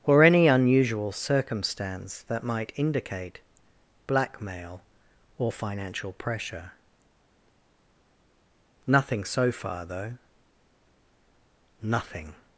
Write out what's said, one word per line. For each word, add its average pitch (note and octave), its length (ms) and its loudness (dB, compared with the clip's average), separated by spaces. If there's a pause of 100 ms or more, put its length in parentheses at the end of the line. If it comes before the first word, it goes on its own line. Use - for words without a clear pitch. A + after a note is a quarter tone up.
Or D3 200 8
any E3+ 240 8
unusual B2+ 640 4
circumstance G2 1120 -4
that A#2 220 -6
might A2+ 340 -4
indicate B2+ 640 -4 (680)
blackmail F#2 800 -4 (520)
or A#2 140 -2
financial G2 640 -8
pressure." F#2+ 600 -8 (2250)
"Nothing C3 380 2
so B2+ 260 0
far, F2+ 340 -8
though?" G2 320 -10 (1600)
"Nothing." G#2 540 -4 (220)